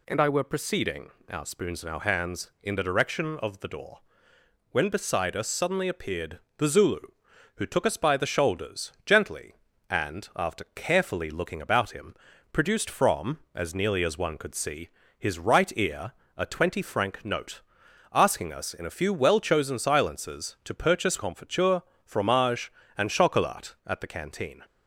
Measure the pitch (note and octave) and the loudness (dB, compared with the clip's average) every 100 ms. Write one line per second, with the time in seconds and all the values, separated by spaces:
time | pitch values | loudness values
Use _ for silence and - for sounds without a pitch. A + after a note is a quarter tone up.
0 | - C#3+ D3 C#3+ C3+ D3 - G3+ F#2+ C#2+ | -2 2 4 2 0 -4 -2 0 0 -4
1 | - _ - F2 D2 - F2 E2+ E2 D#2 | -12 _ -12 -10 -10 -6 -6 -4 -6 -2
2 | G2+ F#2 F2 F2+ - _ G2+ G2 F#2 F#2+ | 0 0 -2 -6 -12 _ -4 -2 0 0
3 | C3+ - D#3 D#3 A2 G2 F#2+ D2 B1+ - | 0 -2 -4 -4 -6 -6 -10 -10 -12 -18
4 | _ _ _ _ _ _ _ A#2+ G3 G3+ | _ _ _ _ _ _ _ 0 2 -2
5 | - G#2+ F#2 F#2 A2 - F3+ F#3+ F#3 - | -2 0 0 -2 -4 -2 -2 0 -2 -4
6 | - E2+ D#2+ - _ - D3+ E3+ F#3 F2+ | -6 -6 -6 -12 _ -2 4 6 6 2
7 | - _ _ - - - G#2 - A3+ - | -8 _ _ -20 -20 -8 -2 0 0 2
8 | D#3 C#3 C#3 - C#3 F2+ D2 - - _ | 2 2 2 2 2 2 -8 -10 -12 _
9 | - G#3 G3+ C#2 G#1+ _ _ _ _ F2 | 4 6 6 -8 -14 _ _ _ _ -2
10 | D2 F2 - - E2+ - - - - F3+ | -2 -8 -10 -4 -4 -4 -16 -12 0 0
11 | - F#2 D#2+ D#2 F2 D#2+ D2 A2+ A2+ - | 2 -4 -4 -6 -8 -8 0 2 2 -8
12 | - - - - _ - D#3+ A3 - - | -16 -20 -20 -20 _ -2 0 0 -4 4
13 | B2 D2 F#2 D#3+ _ - F2 F#2 G#2 F#2+ | 4 4 -2 -6 _ -6 -4 0 0 2
14 | E2+ D#2+ E2+ D#2 D#2 - - D2+ E2+ _ | 0 -2 -4 -4 -10 -6 -6 -8 -14 _
15 | _ _ G#2+ F2 F2 D#3 F#3+ - F#2 C#2+ | _ _ -4 -2 4 4 4 0 -2 -2
16 | F#2 _ _ - F2+ - E3+ G3+ - - | -12 _ _ -6 -6 0 0 0 -4 -2
17 | G2 - G#2 E2+ - - _ _ - - | -2 -4 -6 -6 -6 -18 _ _ -20 -20
18 | - C3+ F#3+ - E2+ C#2+ - - E2 - | -2 4 4 2 -6 -6 -10 -8 -8 -2
19 | F#3+ F#3 C3+ G#3 - D#3 C#3 B2 C#3+ C#3+ | -2 4 4 4 4 2 2 -2 2 4
20 | F#2 C#2+ - D2 - - - - D#3 F3 | 2 -2 -10 -8 -10 -12 -12 -2 2 2
21 | F#3 - G2 E2+ - - F#3 F3+ _ _ | 0 -2 -4 -8 -6 0 2 2 _ _
22 | _ A2 G2+ B2+ B2+ A#2+ - _ _ - | _ 0 4 4 4 -2 -8 _ _ -4
23 | G2+ - F3 A#2 D2+ - - _ - F#2+ | -2 4 4 4 0 -4 -14 _ -8 -6
24 | - - D#2 - E2+ C2+ - _ | -6 -10 -10 -10 -10 -10 -20 _